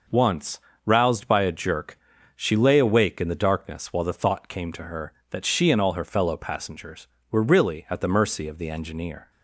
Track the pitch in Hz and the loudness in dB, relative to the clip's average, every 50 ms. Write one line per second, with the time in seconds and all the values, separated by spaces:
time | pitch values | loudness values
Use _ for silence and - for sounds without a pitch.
0 | _ _ - 120 127 110 92 - - - - - _ _ _ _ _ 107 110 117 | _ _ 2 2 4 2 2 -2 -6 -12 -14 -14 _ _ _ _ _ 4 4 6
1 | 123 127 120 104 - _ 110 101 98 92 82 - - 92 82 76 - - - _ | 6 4 2 0 0 _ 2 2 2 0 -2 -2 -2 -2 -2 -2 -4 -12 -20 _
2 | _ _ _ _ _ _ _ _ - - 110 107 120 135 143 147 131 110 104 117 | _ _ _ _ _ _ _ _ -4 0 2 4 4 6 6 4 4 4 4 4
3 | 107 87 - - 90 85 85 85 104 98 98 - - - 78 76 - - - 87 | 2 2 0 -4 -4 -4 -2 0 2 0 0 0 -4 -12 -14 -14 -14 -6 -4 -2
4 | 85 87 87 - - 98 95 - _ _ - 95 87 85 80 - 82 82 82 80 | -2 -2 -4 -2 -2 -2 -2 -2 _ _ -10 -8 -8 -8 -8 -10 -12 -10 -10 -10
5 | 78 76 _ _ _ _ - 95 - - - - 175 170 135 107 101 95 85 90 | -10 -12 _ _ _ _ -12 -8 -6 -4 -2 2 2 4 4 4 2 0 0 -2
6 | 82 - - 104 92 85 78 - - - 78 78 - - 80 78 - 78 78 - | -8 -2 0 0 0 0 -2 -4 -6 -8 -8 -8 -10 -12 -14 -16 -16 -16 -18 -20
7 | - _ _ _ _ _ - 110 110 120 175 190 131 92 78 80 - - 92 - | -20 _ _ _ _ _ 0 0 2 4 4 4 4 2 -2 -6 -8 -8 -4 -4
8 | - 87 92 104 104 - - - 78 78 76 80 87 80 78 80 80 80 80 80 | -2 2 2 2 2 2 -2 -8 -8 -10 -8 -8 -6 -6 -6 -6 -8 -8 -8 -8
9 | 85 85 76 73 - _ _ _ | -8 -8 -10 -12 -18 _ _ _